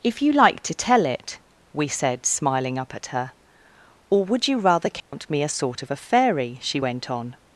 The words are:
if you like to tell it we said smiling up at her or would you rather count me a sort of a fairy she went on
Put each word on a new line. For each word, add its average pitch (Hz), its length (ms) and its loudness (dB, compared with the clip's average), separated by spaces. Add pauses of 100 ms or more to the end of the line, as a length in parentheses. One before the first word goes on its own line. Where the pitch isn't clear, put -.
if 240 160 0
you 285 140 2
like 262 300 4
to - 100 -6
tell 226 320 4
it - 320 -6 (360)
we 147 140 0
said 127 380 -2
smiling 131 540 0
up - 160 -10
at - 120 -12
her 127 260 -6 (760)
or 196 160 4
would 240 220 0
you 269 100 2
rather 180 320 4
count - 400 -12
me 147 140 0
a 147 60 -2
sort 127 340 -4
of 131 100 -8
a 139 60 -4
fairy 151 640 0
she - 180 -4
went 127 320 -4
on 120 260 -6 (200)